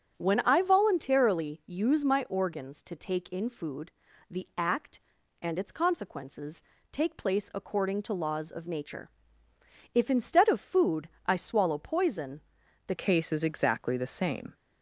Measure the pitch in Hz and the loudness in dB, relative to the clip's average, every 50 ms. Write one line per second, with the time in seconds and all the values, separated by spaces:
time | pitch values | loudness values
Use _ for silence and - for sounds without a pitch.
0 | _ _ _ _ 170 185 202 339 - - 269 359 381 370 381 381 427 427 381 320 | _ _ _ _ 0 0 2 2 2 4 2 2 4 4 4 6 6 4 2 2
1 | - - 262 269 254 220 185 165 160 147 151 - _ - 175 180 208 247 294 302 | 2 2 4 4 4 4 4 2 -2 -4 -8 -10 _ -10 -4 0 2 2 2 2
2 | 285 269 269 277 - - - 190 190 175 160 151 131 131 147 - - - 143 - | 2 2 0 0 -2 -2 -2 -2 -2 -2 -2 -8 -10 -10 -12 -14 -10 -12 -10 -10
3 | - - 185 180 180 - 180 185 214 247 - - 170 156 131 143 160 - _ _ | -4 -2 -2 -2 -2 -4 -6 -4 -4 -4 -6 -6 -6 -6 -6 -6 -10 -12 _ _
4 | _ _ - - _ _ 170 185 180 _ _ - 170 170 196 302 - - - - | _ _ -20 -20 _ _ -8 -8 -8 _ _ -4 -2 -2 -2 -2 -4 -14 -20 -20
5 | _ _ _ _ _ _ _ _ - 170 165 165 202 - - - 330 359 349 - | _ _ _ _ _ _ _ _ -6 -4 -4 -4 -6 -8 -4 0 0 0 0 -2
6 | 202 - - 143 139 135 - - 147 151 165 - _ _ _ _ _ _ - - | -6 -10 -10 -12 -12 -10 -10 -10 -8 -8 -8 -10 _ _ _ _ _ _ -2 -2
7 | 311 330 - - - 208 190 208 - - - 196 _ - - 202 196 190 196 208 | -2 -2 -2 -2 -2 0 0 0 -2 -4 -8 -10 _ -4 -2 0 0 0 -2 -4
8 | 202 - 208 180 160 156 151 156 156 175 - 165 165 170 170 151 147 - - - | -2 -4 -4 -2 -2 -2 -2 -2 -4 -6 -8 -10 -8 -6 -6 -6 -6 -8 -12 -12
9 | - - _ _ _ _ _ _ _ _ _ _ _ _ - - - _ _ 240 | -14 -14 _ _ _ _ _ _ _ _ _ _ _ _ -20 -20 -20 _ _ 2
10 | 233 - 269 247 - - - 330 427 453 285 202 - - - 370 349 202 160 156 | 2 4 0 0 0 4 6 6 6 6 4 0 -2 0 2 4 4 4 2 -2
11 | 151 - _ _ _ - 190 180 - - - 220 190 170 151 151 - - 320 339 | -4 -10 _ _ _ -2 0 0 -2 0 2 2 2 2 0 -2 -4 -4 -2 0
12 | 381 330 202 185 147 131 135 156 _ _ _ _ _ _ _ _ _ - 185 - | 0 0 0 -2 -6 -8 -10 -14 _ _ _ _ _ _ _ _ _ -6 -6 -2
13 | - - 180 165 160 - 160 151 160 160 156 - - 127 113 - - - 127 123 | 0 2 2 2 2 0 -2 -2 -2 -2 0 0 0 0 0 0 -2 -2 -2 -2
14 | 127 123 - - 185 170 131 - - - - _ _ _ _ _ | -2 -6 -4 -4 -2 -2 -2 -4 -8 -14 -18 _ _ _ _ _